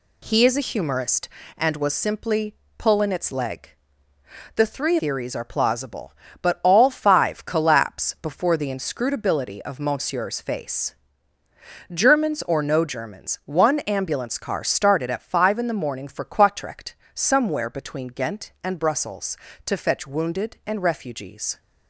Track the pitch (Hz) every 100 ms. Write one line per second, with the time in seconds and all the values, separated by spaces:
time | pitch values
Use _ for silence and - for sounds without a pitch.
0 | _ _ - 220 247 254 - 226 156 131
1 | 123 - - - - - 160 147 147 -
2 | 214 214 226 220 214 _ _ - 226 208
3 | 208 185 - 131 117 90 - _ _ _
4 | _ _ _ - - - 220 - 302 339
5 | 147 135 123 123 120 151 123 117 123 90
6 | - _ - - 175 - 180 202 262 -
7 | 202 180 113 - - 165 156 147 - -
8 | - - 156 - 175 160 139 131 - -
9 | 254 277 196 156 123 101 - 135 147 143
10 | - 123 107 - - 110 - - - _
11 | _ _ _ _ _ _ - - - 170
12 | 226 302 311 302 - 156 147 156 160 123
13 | 113 90 - - - 147 226 302 - 202
14 | 175 139 120 - - 98 - - 202 185
15 | 131 - _ 175 185 208 240 220 151 131
16 | 143 - - - 202 - 85 - - -
17 | _ - - 269 226 143 113 135 - 139
18 | 127 123 131 208 - _ 185 180 160 151
19 | 113 95 - - - - - 190 - 135
20 | 143 143 165 170 220 - - 220 180 156
21 | 127 113 95 101 - - _ _